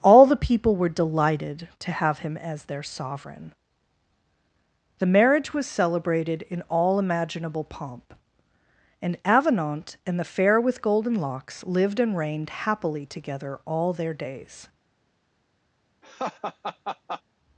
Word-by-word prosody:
All 235 +7 +13
the 290 +2 +4
people 230 -5 +2
were 180 -2 +1
delighted 155 -1 -1
to 180 - -6
have 155 -3 0
him 160 -2 -6
as 160 -3 -9
their 140 0 -8
sovereign. 135 - -10 1.4
The 190 - -1
marriage 245 +12 +5
was 290 -3 -2
celebrated 165 -1 -1
in 175 0 -7
all 175 +4 +2
imaginable 170 -4 -2
pomp, 140 -5 -14 0.9
and 175 -1 -3
Avenant 200 - +2
and 180 -1 -2
the - - -1
Fair 195 +7 +4
with 250 +1 0
Golden 220 +2 +1
Locks 135 -8 -6
lived 190 +4 0
and 225 -6 +1
reigned 155 -1 -4
happily 170 -9 -3
together 140 -2 -10
all 165 +3 -1
their 165 -2 -4
days. 135 -4 -12
170 Hz, 120 wpm, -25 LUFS, 155-200 Hz, 1.4 s, All